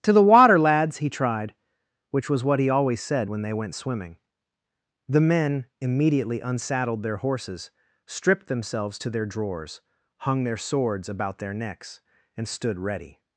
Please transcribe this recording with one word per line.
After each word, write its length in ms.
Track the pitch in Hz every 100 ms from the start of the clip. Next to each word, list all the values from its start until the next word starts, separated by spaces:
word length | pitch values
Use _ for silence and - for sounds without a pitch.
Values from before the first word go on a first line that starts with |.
"To 100 | -
the 100 | 208
water, 360 | 202 226 254 180
lads!" 380 | 156 151 160 -
he 120 | 147
tried, 440 | - 127 110 107 _ _ _ _ _ _
which 200 | 139 -
was 140 | 139
what 160 | 131 139
he 100 | 131
always 320 | 131 139 117
said 280 | - 139 101
when 140 | 107
they 120 | 107
went 220 | 107 107
swimming. 420 | - 135 117 87 82 _ _ _ _ _ _ _ _ -
The 140 | 143
men 460 | 160 170 147 139 127 _
immediately 580 | 127 127 156 143 110 117
unsaddled 640 | 123 123 - 131 123 113
their 140 | 110 104
horses, 540 | 131 127 - 90 - _ _ _
stripped 420 | _ - 180 190 -
themselves 520 | 123 110 113 104 -
to 100 | 123
their 160 | 113 107
drawers, 560 | 110 104 85 78 - _ _ _ _
hung 260 | 131 135
their 140 | 123 110
swords 520 | - 143 120 101 92
about 300 | 101 98 -
their 140 | 101
necks, 480 | 104 113 87 - - _ _ _ -
and 120 | 113
stood 300 | - 120 90
ready. 440 | 98 98 73 _ _